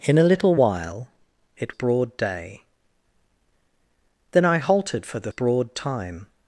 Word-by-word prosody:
In 145 +1 +4
a 160 - +7
little 185 +1 +4
while 105 - 0 0.5
it - - -8
broad 125 0 -2
day. 90 -7 -6 1.7
Then 180 0 +5
I 170 -1 +4
halted 195 +3 0
for 115 - -8
the 110 -2 -9
broad 125 +1 -2
time. 100 -9 -7
125 Hz, 130 wpm, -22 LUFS, 110-165 Hz, 1.7 s, a